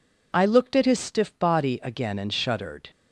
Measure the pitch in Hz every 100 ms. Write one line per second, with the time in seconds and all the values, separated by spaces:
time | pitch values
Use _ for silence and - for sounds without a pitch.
0 | _ _ _ 180 196 233 247 269 254 254
1 | - - - _ 175 165 139 120 131 113
2 | 113 101 101 - - 107 92 73 - _
3 | _